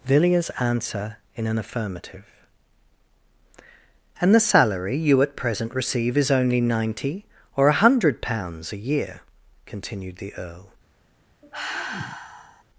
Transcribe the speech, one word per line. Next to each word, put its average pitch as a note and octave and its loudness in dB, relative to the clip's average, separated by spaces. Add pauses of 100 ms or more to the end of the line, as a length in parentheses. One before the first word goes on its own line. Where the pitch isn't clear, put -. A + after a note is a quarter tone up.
Villiers F3 4 (100)
answer A2 -2 (180)
in A2 -2
an A2 0
affirmative. G2+ -8 (1900)
"And F#3+ 6
the A3+ 8
salary A2 4
you C#3+ 4
at D3 0
present A#2 -4
receive A#2+ -2
is C#3+ 2
only B2+ 2
ninety A#2 -2 (300)
or C#3 4
a D3 6
hundred G#3 4
pounds F2 -6
a G#2+ -8
year?" G#2+ -4 (440)
continued F#2+ -10
the G2 -10
Earl. F2+ -12 (2000)